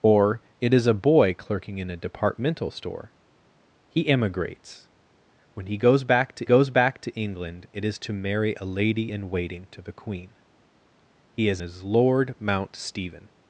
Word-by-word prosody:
Or 105 +1 +5 0.2
it 120 +1 +1
is 125 -2 +6
a 115 - +7
boy 110 -2 +5
clerking 100 +2 -7
in 95 -1 -7
a 90 - -8
departmental 145 - -3
store. - - -11 0.7
He 165 -1 -1
emigrates. 110 -10 -1 0.6
When 95 - -12
he 105 +1 -4
goes 125 +5 +5
back 125 0 +3
to - - -9
goes 130 +2 +6
back 125 0 +3
to - - -9
England 90 -5 -8
it 105 0 -8
is 105 0 -3
to 110 - -7
marry 105 +2 -1
a 95 - -10
lady 110 +4 -1
in 100 -3 -8
waiting 90 0 -5
to 90 - -17
the - - -13
Queen. 95 -4 -11 1.0
He 110 -2 0
is 95 -3 -1
as 90 +2 -13
Lord 130 +5 +3
Mount 100 -2 -3
Stephen. 90 -3 -9
105 Hz, 170 wpm, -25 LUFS, 95-125 Hz, 1.0 s, a